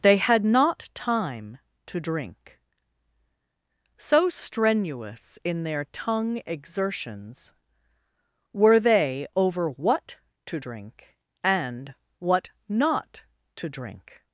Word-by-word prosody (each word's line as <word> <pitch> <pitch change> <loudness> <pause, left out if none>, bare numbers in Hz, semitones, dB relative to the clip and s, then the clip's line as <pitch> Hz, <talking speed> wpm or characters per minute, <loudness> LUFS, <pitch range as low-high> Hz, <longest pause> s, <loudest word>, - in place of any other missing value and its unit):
They 200 -1 +8
had 220 +1 +4
not 260 +9 +4
time 145 - -3 0.3
to 180 - -5
drink, 160 - -7 1.4
so 310 +5 +4
strenuous 185 - -2
in 170 -1 -3
their 150 -2 -3
tongue 225 +1 -2
exertions 145 - -6 1.0
were 220 +2 +7
they 155 - +3
over 180 -3 +1
what 195 - -1 0.3
to 165 - -5
drink 120 -6 -13 0.3
and 135 -8 0 0.2
what 185 +1 +1 0.2
not 270 +10 0 0.3
to 165 - -7
drink. 130 -7 -12
175 Hz, 95 wpm, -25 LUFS, 135-220 Hz, 1.4 s, They